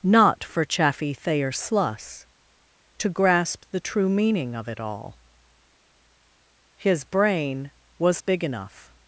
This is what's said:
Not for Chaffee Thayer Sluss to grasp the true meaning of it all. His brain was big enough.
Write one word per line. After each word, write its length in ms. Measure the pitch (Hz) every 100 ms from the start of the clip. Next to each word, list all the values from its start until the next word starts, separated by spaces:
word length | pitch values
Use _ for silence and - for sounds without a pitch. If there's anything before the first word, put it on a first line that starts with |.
Not 400 | 185 226 202 -
for 220 | - -
Chaffee 480 | 156 - 151 - 147
Thayer 380 | 139 - 151 135
Sluss 720 | - - 214 147 113 - - - _ _ _ _ _ _ _
to 120 | 208
grasp 560 | 170 190 175 175 - _
the 80 | 185
true 300 | - 214 190
meaning 460 | 196 220 208 123
of 120 | 117 113
it 120 | 113
all. 380 | 110 104 - - _ _ _ _ _ _ _ _ _ _ _ _ _ _ _
His 280 | _ 202 165
brain 680 | - 190 208 180 143 135 143 _ _ _
was 240 | 175 175
big 180 | - 185
enough. 500 | 165 117 95 - - _